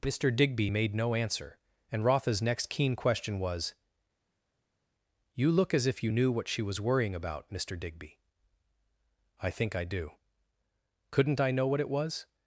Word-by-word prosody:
Mister 135 0 +1
Digby 120 -5 +3
made 105 +1 0
no 115 +2 +1
answer; 115 -2 -2 0.3
and 110 0 -2
Rotha's 125 -5 +3
next 120 +1 0
keen 135 -4 +1
question 110 -4 0
was, 90 -2 -3 1.6
"You 145 +6 +3
look 185 +1 +3
as 135 -5 +3
if 130 - 0
you 110 - +1
knew 125 +3 +3
what 115 - -3
she - - -1
was 100 -1 -3
worrying 115 -4 +1
about, 85 -3 -8
Mister 95 - -4
Digby?" 80 -3 -11 1.2
"I - - -1
think 110 -5 -3
I 85 - -2
do." 85 -4 -6 1.0
"Couldn't 140 0 +3
I 135 -2 +3
know 130 +1 +2
what 140 +1 +1
it 145 - -1
was?" 150 +3 -2
115 Hz, 165 wpm, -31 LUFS, 100-135 Hz, 1.6 s, Digby